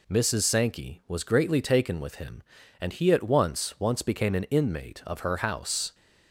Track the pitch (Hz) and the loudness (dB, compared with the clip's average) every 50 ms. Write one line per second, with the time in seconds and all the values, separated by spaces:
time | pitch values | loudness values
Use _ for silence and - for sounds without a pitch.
0 | _ - 92 120 117 - - 107 - - - 110 117 117 - - 69 65 67 - | _ 0 0 2 2 2 0 0 0 2 2 2 2 0 -2 -6 -12 -12 -12 -14
1 | _ - 87 82 - - 113 131 156 - 160 143 131 - 131 127 127 - 90 80 | _ -8 -6 -6 -2 2 2 2 4 4 0 0 2 4 2 2 4 0 -4 -6
2 | 71 73 - - 76 60 58 - - _ - - - - _ _ 90 90 - - | -6 -8 -10 -10 -12 -12 -12 -16 -18 _ -20 -20 -20 -20 _ _ -6 -6 -4 2
3 | 170 185 175 135 - 107 131 147 107 82 69 - - - - _ 98 110 123 - | 4 4 4 4 4 2 4 4 4 2 0 -4 -6 -8 -6 _ 0 0 0 0
4 | - - 107 - 110 104 95 90 95 - 139 151 151 117 80 73 65 58 - - | -2 -2 0 0 0 0 2 0 0 0 0 0 0 0 -2 -4 -8 -10 -16 -14
5 | - - 87 - - 90 90 90 - 110 90 60 - - - - - - _ _ | -10 -10 -8 -4 -2 -4 -2 -2 -2 -4 -4 -6 -6 -6 -4 -4 -6 -6 _ _
6 | _ _ _ _ _ _ | _ _ _ _ _ _